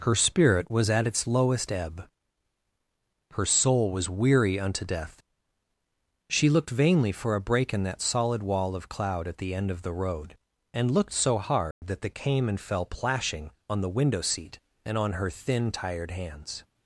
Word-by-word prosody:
Her 115 -2 +2
spirit 115 - +5
was 115 -1 +2
at 110 +1 +3
its 120 -1 0
lowest 125 -1 +2
ebb. 90 -2 -6 1.3
Her - - -2
soul 125 -6 +5
was 95 -1 -2
weary 105 -1 +3
unto 95 -1 -3
death. - - -7 1.1
She 150 - +4
looked 160 -2 +2
vainly 140 - +4
for 105 +3 -2
a 100 - -2
break 120 +5 +1
in 100 -3 -1
that 95 0 -5
solid 120 -2 +1
wall 95 -2 -2
of 90 - -10
cloud 95 -5 -4
at 85 - -9
the 95 -1 -6
end 95 +1 -3
of 90 -1 -7
the 90 - -5
road, 90 -4 -6 0.4
and 120 +1 0
looked 205 +10 +1
so 130 -4 +3
hard 95 - -2
that - - -7
the - - -4
came 135 -4 -1
and 100 -1 -3
fell 90 -3 -4
plashing 110 -13 -3 0.2
on 105 -1 -2
the 90 0 -4
window 140 0 +2
seat - - -2 0.3
and 110 +1 -3
on 105 -1 -1
her 95 +2 -3
thin, 115 +5 -2
tired 85 -4 -6
hands. 85 -5 -9
105 Hz, 180 wpm, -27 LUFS, 95-120 Hz, 1.3 s, spirit